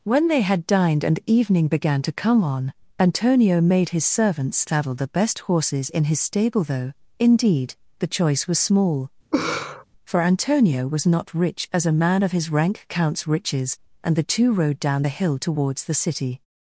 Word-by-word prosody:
When 280 +10 +2
they 295 -5 +3
had 195 -4 0
dined 175 -7 +2
and 160 +1 +1
evening 210 -8 +3
began 150 -2 0
to 150 - -4
come 225 +7 +2
on, 135 -3 -4 0.3
Antonio 190 +1 +3
made 180 0 +3
his 165 -3 -2
servants 175 - +1
saddle 150 -5 -1
the 135 +1 -5
best 205 +8 -1
horses 150 -7 -1
in 160 -3 0
his 155 -1 0
stable 215 +3 0
though, 135 -3 -5 0.3
indeed, 225 - +3 0.2
the 180 - -2
choice 155 -3 0
was 175 -2 +1
small, 170 -9 +1 0.9
for 175 - -1
Antonio 180 - +2
was 155 +2 -3
not 170 -1 +1
rich 170 0 -2
as 180 -2 0
a 165 - +2
man 170 +5 +2
of 190 - -1
his 165 -3 -2
rank 160 +7 -1
counts 170 0 -2
riches 140 -4 -2 0.2
and 165 -1 0
the 165 - +1
two 235 +9 +2
rode 150 -8 -1
down 140 -1 -1
the 145 - 0
hill 145 -1 -2
towards 145 -4 -3
the 160 - -4
city. 135 -5 -2
165 Hz, 180 wpm, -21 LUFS, 145-195 Hz, 0.9 s, they